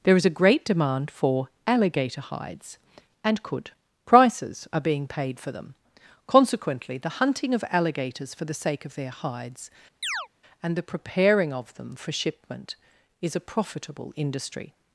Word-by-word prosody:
There 190 0 +8
is 185 - +4
a 185 -4 +3
great 200 - +6
demand 145 - 0
for 130 -1 0 0.2
alligator 160 - +2
hides, 125 - -11 0.4
and 215 0 +1
could - - -7 0.4
prices 245 -1 +6
are 160 - 0
being 145 -2 -1
paid 130 -1 -6
for - - -8
them. - - -14 0.5
Consequently 205 - +3
the 165 +5 -7
hunting 265 +1 +1
of 235 - 0
alligators 140 -6 -1
for 165 - -8
the 155 - -6
sake 150 -1 -4
of 150 -3 -14
their 135 -3 -7
hides, 125 -2 -9 0.9
and 170 +1 -2
the 175 - -2
preparing 185 -1 +2
of 125 -3 -9
them - - -14
for - - -8
shipment - - -5 0.5
is 170 0 -4
a 180 - -2
profitable 155 -8 -7
industry. 140 -3 -6
155 Hz, 155 wpm, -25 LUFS, 135-190 Hz, 0.9 s, There